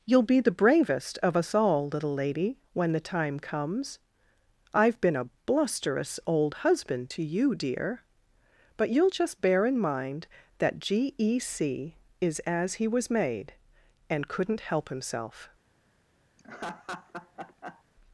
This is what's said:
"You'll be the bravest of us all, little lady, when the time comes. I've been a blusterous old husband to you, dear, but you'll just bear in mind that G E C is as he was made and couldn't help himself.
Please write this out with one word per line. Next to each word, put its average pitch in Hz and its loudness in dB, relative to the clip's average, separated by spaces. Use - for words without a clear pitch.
"You'll 254 6
be 254 4
the 240 4
bravest 214 4
of 175 2
us 170 0
all, 175 2
little 151 -2
lady, 143 -2
when 170 0
the 160 0
time 151 -4
comes. 160 -6
I've 220 4
been 170 2
a 123 -4
blusterous 214 -2
old 151 0
husband 139 0
to - -6
you, 202 0
dear, 160 -4
but 214 2
you'll 339 6
just - -2
bear 185 4
in 262 2
mind 139 -2
that 160 0
G 233 -2
E 226 2
C 143 -4
is 160 0
as 175 -2
he 220 -2
was 233 -2
made 139 -2
and 147 -2
couldn't 214 -2
help - -4
himself. 123 -8